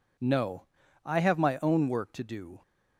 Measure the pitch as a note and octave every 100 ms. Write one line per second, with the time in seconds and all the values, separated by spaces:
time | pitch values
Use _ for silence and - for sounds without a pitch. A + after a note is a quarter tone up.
0 | _ _ B2+ C3+ G#2+ F2+ _ _ _ _
1 | - E3 F3+ E3 D3+ - D#3 D#3+ C#3 A#2+
2 | G2+ - A2+ A2 E2+ F#2 _ _ _